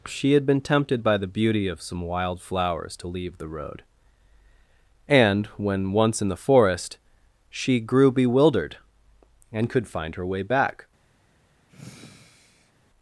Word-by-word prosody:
"She 140 Hz, 0 st, 0 dB
had 145 Hz, -1 st, +4 dB
been 140 Hz, -1 st, +2 dB
tempted 140 Hz, -4 st, 0 dB
by 105 Hz, -2 st, +3 dB
the 100 Hz, -1 st, -6 dB
beauty 110 Hz, +1 st, -1 dB
of 85 Hz, -3 st, -8 dB
some 90 Hz, 0 st, -9 dB
wild 90 Hz, +1 st, -5 dB
flowers 90 Hz, -2 st, -4 dB
to -, -, -13 dB
leave 90 Hz, 0 st, -9 dB
the 80 Hz, -, -12 dB
road; 80 Hz, -2 st, -12 dB, 1.3 s
and, 105 Hz, -8 st, +5 dB
when 95 Hz, -2 st, -3 dB
once 110 Hz, +1 st, +2 dB
in 100 Hz, -, -1 dB
the 95 Hz, -, -4 dB
forest, 100 Hz, -10 st, +3 dB, 0.5 s
she 130 Hz, -2 st, -1 dB
grew 130 Hz, +4 st, +4 dB
bewildered, 130 Hz, +5 st, +2 dB, 0.7 s
and 115 Hz, +2 st, -3 dB
could 130 Hz, -, -2 dB
find 80 Hz, -2 st, -8 dB
her 90 Hz, -, -8 dB
way 95 Hz, +1 st, -4 dB
back. 95 Hz, -, -1 dB
105 Hz, 140 wpm, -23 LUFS, 90-130 Hz, 1.3 s, and